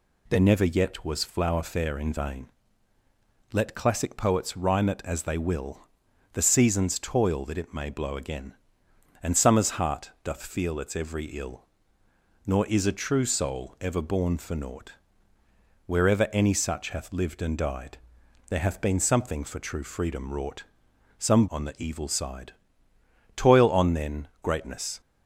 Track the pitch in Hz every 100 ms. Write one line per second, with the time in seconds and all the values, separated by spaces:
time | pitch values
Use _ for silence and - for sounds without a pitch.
0 | _ _ - - 98 101 92 90 92 -
1 | 78 78 - - 85 85 82 87 80 71
2 | 78 76 71 65 64 _ _ _ _ _
3 | _ _ _ _ _ 101 110 - 120 113
4 | - - 107 92 - 92 92 95 101 95
5 | - 85 - 80 82 80 67 69 _ _
6 | _ _ _ - - - 120 98 92 -
7 | - 127 104 71 69 80 82 76 73 71
8 | 71 69 65 73 67 - _ _ _ _
9 | _ _ 85 - 120 110 101 - 78 71
10 | - _ 82 - - - 87 76 67 -
11 | 80 80 76 71 65 64 _ _ _ _
12 | _ _ _ _ - 95 - 107 98 95
13 | - 135 123 - 73 65 65 - 92 87
14 | 80 98 87 85 - 82 67 64 - -
15 | _ _ _ _ _ _ _ _ - 87
16 | 92 101 104 104 104 95 - 76 - 82
17 | - 90 87 - 82 78 76 65 62 -
18 | - - _ _ - 87 95 - 104 95
19 | - 123 120 76 71 78 - 76 69 -
20 | 85 71 65 71 67 - - _ _ _
21 | _ _ - 113 107 78 73 - 82 78
22 | 71 - 67 65 64 _ _ _ _ _
23 | _ _ _ - 131 127 117 92 90 82
24 | 73 73 73 _ 87 80 64 65 - -
25 | _ _